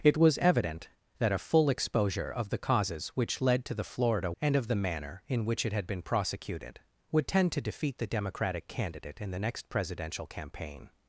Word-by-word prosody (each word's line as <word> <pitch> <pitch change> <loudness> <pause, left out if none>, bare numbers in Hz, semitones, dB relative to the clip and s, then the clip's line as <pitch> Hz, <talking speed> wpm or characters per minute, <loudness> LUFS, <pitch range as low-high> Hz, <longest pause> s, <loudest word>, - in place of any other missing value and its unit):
It 150 0 +8
was 160 -2 +8
evident, 85 - +3 0.3
that - - +3
a - - +3
full 160 -3 +4
exposure 105 -6 +1
of 120 -4 -3
the - - -1
causes 100 - 0
which 125 0 -1
led 125 -1 +3
to 120 - -4
the 105 - -2
Florida 115 -7 0
and 150 -2 +3
of 135 -5 +2
the 120 - +1
manner 90 -2 -3
in 120 -4 0
which 115 +1 0
it 110 - -1
had 105 -3 -1
been 90 -1 -4
prosecuted, - - -3 0.3
would 155 -3 +3
tend 185 -4 +3
to - - 0
defeat 145 -5 -3
the 115 - -2
Democratic 105 -3 -2
candidate 75 - -6
in 100 -2 -5
the 90 - -4
next 110 +5 -4
Presidential 90 -7 -3
campaign. 75 -4 -10
110 Hz, 200 wpm, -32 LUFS, 95-130 Hz, 0.3 s, It